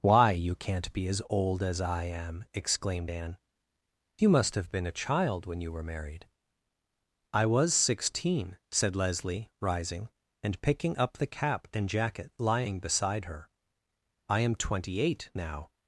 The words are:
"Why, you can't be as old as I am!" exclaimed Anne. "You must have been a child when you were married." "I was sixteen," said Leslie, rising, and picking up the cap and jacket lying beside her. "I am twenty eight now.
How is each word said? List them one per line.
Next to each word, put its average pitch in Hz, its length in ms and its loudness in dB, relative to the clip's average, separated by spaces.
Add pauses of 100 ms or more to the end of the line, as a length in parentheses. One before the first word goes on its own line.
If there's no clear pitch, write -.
"Why, 110 300 8
you 87 240 0
can't 92 380 -4
be 95 140 -2
as 98 220 0
old 95 320 0
as 92 180 -2
I 87 260 -2
am!" 85 400 -8 (100)
exclaimed 90 560 -2
Anne. 85 280 -6 (800)
"You 214 120 6
must 147 260 6
have 95 160 -4
been 90 160 -2
a 85 60 -4
child 139 520 0
when 87 160 -4
you 82 120 -4
were 80 100 -6
married." 80 460 -8 (1040)
"I 107 140 4
was 139 280 4
sixteen," 117 840 0 (120)
said 98 240 0
Leslie, 92 640 -2
rising, 87 500 -2 (340)
and 101 180 -2
picking 156 360 0
up 127 200 0
the 143 100 -2
cap - 460 -4
and 101 160 -2
jacket 104 500 -2
lying 110 400 0
beside 101 460 -2
her. 80 260 -12 (760)
"I 104 120 2
am 117 140 2
twenty 95 460 -2
eight 160 340 -2
now. 78 360 -6 (160)